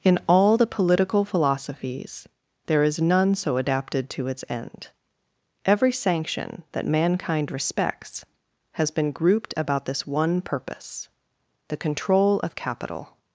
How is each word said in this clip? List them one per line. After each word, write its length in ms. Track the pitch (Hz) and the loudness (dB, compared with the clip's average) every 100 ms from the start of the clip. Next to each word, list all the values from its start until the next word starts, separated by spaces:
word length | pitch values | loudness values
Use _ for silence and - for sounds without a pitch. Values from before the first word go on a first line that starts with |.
In 160 | 190 180 - | 4 2 4
all 300 | 180 202 220 | 4 6 4
the 100 | 226 | 2
political 580 | - 180 180 190 202 | 2 2 4 2 0
philosophies 1000 | 202 175 143 139 - 160 131 127 - - - _ _ _ - | 0 0 2 0 -6 -8 -8 -8 -12 -16 -20 _ _ _ 0
there 160 | 151 | 2
is 180 | 151 151 | 2 2
none 340 | 165 185 190 196 | 2 4 2 0
so 220 | 156 127 | 0 0
adapted 500 | 131 135 135 135 131 | 0 -2 -2 -4 -4
to 180 | - 127 | -6 -6
its 160 | 131 - | -6 -6
end. 420 | 123 - - - _ _ _ _ _ _ _ - | -8 -8 -14 -20 _ _ _ _ _ _ _ 2
Every 260 | 208 254 | 4 4
sanction 720 | 247 190 165 156 - - - - | 2 0 0 -2 -6 -8 -12 -8
that 140 | - - | -6 0
mankind 680 | 156 170 180 - 156 147 | 2 2 0 -2 -2 -2
respects 720 | 135 - - 180 - - - - _ _ _ _ | -4 -6 -2 -4 -6 -16 -18 -18 _ _ _ _
has 200 | - 156 | -2 -2
been 200 | - 151 | 0 -2
grouped 420 | 139 170 214 - - | 2 2 2 0 -6
about 300 | 147 139 135 | -2 -2 -2
this 200 | 139 - | -8 -4
one 360 | 143 160 180 | 0 2 0
purpose 680 | - 135 - - - - - _ _ _ _ _ _ | -2 -6 -6 -14 -14 -16 -16 _ _ _ _ _ _
the 80 | 151 | -6
control 640 | 156 147 - 190 202 202 | -4 -4 0 2 4 0
of 100 | 165 | -2
capital. 640 | - - 120 - 82 - _ _ | -6 -8 -8 -8 -10 -12 _ _